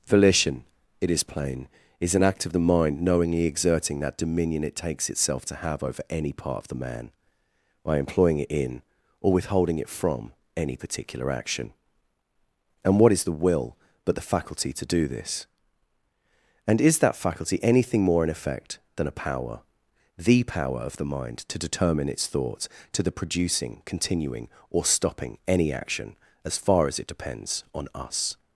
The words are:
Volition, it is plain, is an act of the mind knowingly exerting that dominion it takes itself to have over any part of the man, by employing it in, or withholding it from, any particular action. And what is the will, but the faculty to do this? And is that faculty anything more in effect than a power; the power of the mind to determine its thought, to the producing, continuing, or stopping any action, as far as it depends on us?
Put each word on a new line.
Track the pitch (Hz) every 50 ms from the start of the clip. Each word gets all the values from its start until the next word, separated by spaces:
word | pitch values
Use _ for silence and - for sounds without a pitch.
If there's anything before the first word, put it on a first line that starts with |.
| _
Volition, | - 101 101 101 98 90 - - 80 67 62 - _ _ _ _ _ _ _
it | 98 85
is | 85 80 -
plain, | - - - 71 69 65 65 65 - _ _ _ _ _ _
is | 87 87 92
an | 95 95
act | 95 95 - -
of | 87
the | 80 90
mind | 85 85 87 85 80 78 71 73
knowingly | 87 90 90 87 85 85 85 82 85
exerting | 80 73 - - 90 85 80 - - 76 71
that | 73 69 -
dominion | - 82 80 82 85 85 82 80 76 76
it | 73 -
takes | - - 85 78 - - -
itself | - - - - 69 64 -
to | - 76
have | - - 82 76 73 -
over | 65 65 - - _
any | - 80 76 71 65
part | - - 73 64
of | 50 -
the | - 69 64 64
man, | 62 60 58 58 58 _ _ _ _ _ _ _ _ _ _ _ _ _ _ _
by | 78 78
employing | 71 69 - - 98 90 85 80 73
it | 71 -
in, | 73 73 67 64 62 62 _ _ _ _ _ _ _ _
or | - 98
withholding | 92 92 90 - 101 95 87 82 82 78
it | - -
from, | - - - 87 71 60 55 60 - _ _ _ _
any | - 80 69 65
particular | - - - - - 58 - - 62 64 69
action. | 67 62 - - - - 60 52 _ _ _ _ _ _ _ _ _ _ _ _ _ _ _ _ _ _ _ _ _ _ -
And | 95 98 104
what | 113 117
is | 101 85 -
the | 92
will, | 82 76 82 92 85 73 62 60 - _ _ _ _ _ _
but | - -
the | -
faculty | - - - 87 - - 76 - - 65 67
to | - -
do | - 87 85 78
this? | 67 62 53 - - - - - _ _ _ _ _ _ _ _ _ _ _ _ _ _ _ _ _ _ _ _ _ _ _ _
And | - 110 110
is | 131 160 156 -
that | - 113 -
faculty | - - 90 80 - 80 - 98 -
anything | - 113 120 127 120 - - 110 98
more | 90 85 85 82
in | 80
effect | 80 - - - 67 - _ _ - _ _ _ _
than | - 78
a | 73
power; | - - - 76 67 64 62 58 57 55 _ _ _ _ _ _ _ _ _ _ _
the | - 82 110 123 123 117
power | - - 87 71 65 65 60
of | 60 65 -
the | - 73
mind | 71 71 67 64 60 58 - - -
to | - 80
determine | - - - - 95 85 80 73 69 71
its | - - -
thought, | - - 71 65 60 52 - - - - - - _ -
to | - 85
the | 85
producing, | - - - 85 - 87 87 85 - - - 60 57 - _
continuing, | - - 85 - - 95 85 76 67 60 58 58 - _ - _ _
or | - 85 80
stopping | - - - - 82 - - 69 62 53 _ _
any | - 92 90 82 76
action, | 67 - - - - - - 52 - _ _ _ _ _ _
as | 78 -
far | - - - 95 87 76
as | 69 69 -
it | -
depends | - - - - 69 60 55 50 - - - - _ -
on | 73 71 67 -
us? | 65 64 - - - - - - _ _ _ _